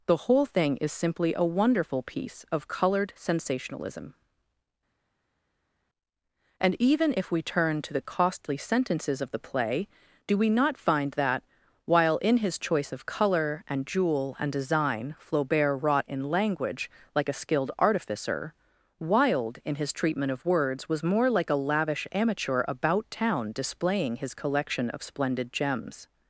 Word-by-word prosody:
The 175 - +6
whole 255 - +4
thing 170 - +1
is 150 -1 -2
simply 165 0 0
a 175 - +2
wonderful 170 - +2
piece - - -9
of 155 -2 -2
coloured 195 +2 +1
sensationalism. 160 -7 -5 2.5
And 185 0 +3
even 295 +4 +4
if 190 - -2
we 170 -2 0
turn 160 -3 +1
to 150 - -10
the 140 - 0
costly 180 -5 -1
sentences 160 - -1
of 135 - -5
the 110 - -4
play, 130 - -2 0.4
do 205 - +3
we 220 +2 +3
not 265 +6 +3
find 145 -4 +1
that, 135 -3 0 0.4
while 165 -1 +5
in 230 +5 +4
his 195 -7 -1
choice 150 -4 -1
of 130 0 -9
colour 160 -7 +1
and 135 -1 -3
jewel 150 -7 0
and 150 -1 -1
design 140 -2 0
Flaubert 145 -2 +1
wrought 145 -2 +3
in 140 +1 -5
language 175 -7 -1 0.2
like 150 0 +1
a 140 - -3
skilled 140 -4 0
artificer, 180 - 0 0.4
Wilde, 165 - +2
in 150 - -3
his 145 -1 -2
treatment 140 -5 -1
of 130 +4 -8
words, 145 -7 +1
was 160 -1 -2
more 220 +9 +3
like 175 -10 +1
a 145 -1 +2
lavish 150 +1 0
amateur 190 - +1
about 165 - 0
town 215 - -1
displaying 170 - -1
his 135 -1 -7
collection 145 -4 -1
of - - -8
splendid 125 -3 -3
gems? 135 - -3
155 Hz, 150 wpm, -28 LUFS, 140-185 Hz, 2.5 s, The